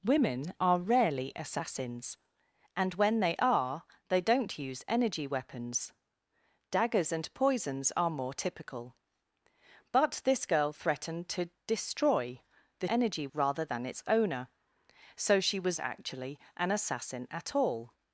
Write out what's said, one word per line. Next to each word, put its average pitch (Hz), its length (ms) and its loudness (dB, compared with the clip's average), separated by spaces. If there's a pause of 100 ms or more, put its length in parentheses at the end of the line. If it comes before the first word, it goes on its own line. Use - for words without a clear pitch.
Women 180 560 2
are 180 200 4
rarely 175 560 2
assassins, 127 800 -6 (580)
and 185 200 0
when 208 240 2
they 170 180 2
are 160 460 2 (260)
they 185 100 4
don't 220 380 2
use 131 300 -8
energy 220 400 0
weapons. 127 680 -6 (800)
Daggers 202 400 2
and 160 220 -4
poisons 190 640 0
are 170 140 2
more 139 240 -4
typical. 123 600 -6 (960)
But 269 320 4
this 262 220 2
girl 151 280 2
threatened 165 560 -2
to 175 200 -4 (180)
destroy 151 760 0 (380)
the 185 80 -2
energy 214 460 0
rather 147 320 2
than 123 200 -4
its - 220 -8
owner, 165 400 2 (680)
so 202 240 4
she 190 200 0
was 175 200 0
actually 131 600 -8 (160)
an 180 160 0
assassin 127 580 -4
at - 240 -8
all. 127 380 0 (220)